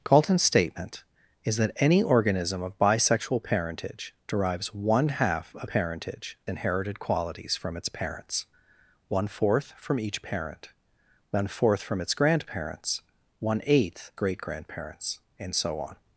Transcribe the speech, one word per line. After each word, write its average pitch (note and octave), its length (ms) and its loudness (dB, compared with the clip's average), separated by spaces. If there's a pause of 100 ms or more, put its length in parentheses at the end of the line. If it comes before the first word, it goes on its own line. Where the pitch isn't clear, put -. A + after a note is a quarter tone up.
Galton's D3+ 380 6
statement - 640 0 (400)
is A2 140 -2
that A2 200 2
"any E3+ 260 6
organism F#2+ 600 2
of F#2 140 -8
bisexual A2+ 680 2
parentage - 720 -4 (120)
derives F#2 460 -2
one A2 360 4
half F#2+ 460 0
of - 140 -10
parentage - 800 -4
inherited F#2+ 520 -2
qualities E2+ 580 -4
from E2+ 180 -6
its - 140 -6
parents - 560 -8 (640)
(one G2 180 0
fourth A2 500 0
from C3+ 220 -2
each G#2+ 220 -6
parent), - 480 -8 (600)
one G2+ 160 0
fourth G#2 340 4
from F#2+ 180 -4
its F2 140 -4
grandparents, C#3+ 880 -2 (380)
one A2 260 -2
eighth C3 500 2
great F#2+ 260 -2
grandparents, D#2 760 -10 (200)
and F#2 160 -8
so D#2+ 240 -4
on. C#2+ 200 -10 (200)